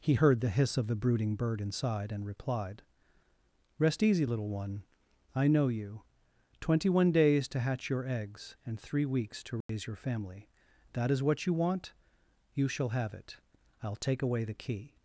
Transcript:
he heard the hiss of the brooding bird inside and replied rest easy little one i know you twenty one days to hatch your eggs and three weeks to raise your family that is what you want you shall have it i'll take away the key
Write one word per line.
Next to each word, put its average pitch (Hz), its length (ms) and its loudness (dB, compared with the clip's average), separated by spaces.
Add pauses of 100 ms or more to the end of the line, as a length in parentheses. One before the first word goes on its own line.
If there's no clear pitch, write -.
he 151 120 4
heard 135 260 6
the 110 100 0
hiss 123 280 2
of 113 100 0
the 113 80 0
brooding 107 400 2
bird 113 240 -4
inside 104 540 -4
and 101 120 -6
replied 104 580 -6 (960)
rest 151 220 4
easy 202 240 6
little 113 240 0
one 101 360 -4 (500)
i 139 140 2
know 147 220 4
you 107 340 -6 (560)
twenty 160 280 2
one 180 240 6
days 147 360 6
to 131 120 -4
hatch 131 300 -2
your 127 180 -2
eggs 107 560 -8
and 110 160 -6
three 147 260 -2
weeks 131 400 -4
to 117 120 -6
raise 110 300 -6
your 107 80 -8
family 104 540 -6 (420)
that 123 200 0
is 135 120 0
what 151 220 0
you 180 80 0
want 175 400 -2 (600)
you 139 140 0
shall 127 220 -2
have 113 240 -2
it - 240 -18 (440)
i'll 104 140 -6
take 135 260 -2
away 120 220 -2
the 107 100 -6
key 110 380 -8 (120)